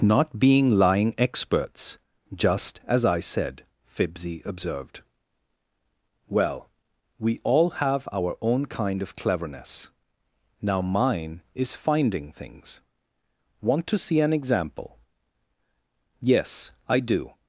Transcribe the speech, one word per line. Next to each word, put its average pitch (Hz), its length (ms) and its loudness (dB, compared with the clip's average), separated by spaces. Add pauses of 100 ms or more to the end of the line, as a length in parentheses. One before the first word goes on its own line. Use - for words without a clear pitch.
"Not 107 360 2
being 135 320 6
lying 98 460 4
experts, - 800 -2 (340)
just 95 540 -2
as 120 180 2
I 87 140 2
said," 73 460 -4 (200)
Fibsy 85 600 -6
observed. 82 560 -8 (1300)
"Well, 85 420 -2 (500)
we 113 240 0
all 151 260 2
have 139 420 -4
our 90 300 -2
own 123 240 0
kind 98 380 -4
of - 120 -10
cleverness. 82 760 -6 (720)
Now, 98 200 0
mine 92 600 -2 (120)
is 127 220 -4
finding 107 560 0
things. - 480 -16 (840)
Want 135 260 2
to 208 100 2
see 156 240 2
an 151 100 2
example?" 127 680 -2 (1200)
"Yes, - 500 2 (160)
I 127 140 2
do." 95 320 -2 (140)